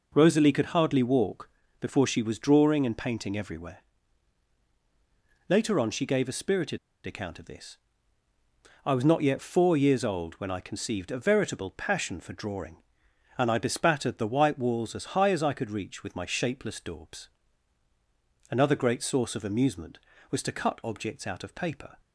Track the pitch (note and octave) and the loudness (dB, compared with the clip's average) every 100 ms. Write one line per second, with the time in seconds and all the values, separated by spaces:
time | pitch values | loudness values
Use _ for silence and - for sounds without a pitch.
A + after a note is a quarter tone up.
0 | _ C#3+ D#3+ D#3 D3 C#3 C3+ F3 D#3+ C#3 | _ 6 6 8 4 4 0 0 2 2
1 | A#2+ C3 F#2 - - _ _ _ - D3 | 2 2 2 -4 -18 _ _ _ 0 2
2 | B2 - A2 A2 - D3 D3+ D3+ B2+ G#2+ | 2 2 -2 -4 4 6 6 4 0 -2
3 | C3+ A2+ G#2 G#2 G2+ E2 E2+ - _ _ | -4 -4 -4 -4 -6 -10 -12 -16 _ _
4 | _ _ _ _ _ _ _ _ _ _ | _ _ _ _ _ _ _ _ _ _
5 | _ _ _ _ _ F#3+ A3+ F3+ A2 - | _ _ _ _ _ 2 4 0 0 -2
6 | C#3 C3 B2+ - - G3 D3 C3+ _ _ | -2 0 0 -4 -2 -2 -2 -8 _ _
7 | F#2+ - F#2 D#2+ E2 - - - _ _ | -14 -10 -10 -10 -18 -18 -20 -20 _ _
8 | _ _ _ _ _ _ - _ D3+ C3+ | _ _ _ _ _ _ -20 _ -2 2
9 | D3 E3 C#3+ C3+ - F3+ F3+ D#3 C#3 C3 | 4 4 2 0 0 2 4 4 4 4
10 | A#2 F#2 E2 - G2 F#2 - G#2 - G#2 | 0 -2 -6 -8 -6 -6 -6 -8 -4 -4
11 | F2 B2+ G3+ G#3+ E3+ - F#2+ - - F#3 | -4 -4 2 2 0 -4 -8 -8 -4 -4
12 | - E2+ - F2+ G#2 G2 D#2 E2 _ _ | -4 -8 -10 -10 -6 -6 -8 -14 _ _
13 | _ _ _ - A#2+ A2+ A2+ - E3+ D3 | _ _ _ -2 0 0 -2 2 2 2
14 | B2+ - G#2+ C3 D3+ C#3+ B2 A#2 A2+ G#2 | -4 -2 -2 4 2 2 -2 -2 -4 -8
15 | - F#3 G3+ F3 D3+ - A2+ G#2+ F2+ - | -4 2 2 2 0 -2 -4 -4 -6 -10
16 | G2 F#2 F2+ - B2 B2 A2+ - - D#2 | -10 -8 -6 -2 -2 -2 -10 -10 -12 -12
17 | D#2 - - _ _ _ _ _ _ _ | -14 -18 -20 _ _ _ _ _ _ _
18 | _ _ _ _ _ A#2+ C#3 C#3+ B2 A#2+ | _ _ _ _ _ 2 2 4 2 0
19 | - C#3 A#2 A#2 G#2 G#2+ C3+ F#2 D#2 - | 0 0 0 -4 -4 2 0 0 -14 -16
20 | _ _ _ C3+ - - A#3 - A2+ G#2 | _ _ _ -4 -4 -4 -4 -4 -8 -6
21 | A2 - - F2+ G2 - F3 C#3 - - | -8 -8 -8 -8 -10 -8 -8 -8 -16 -20
22 | _ | _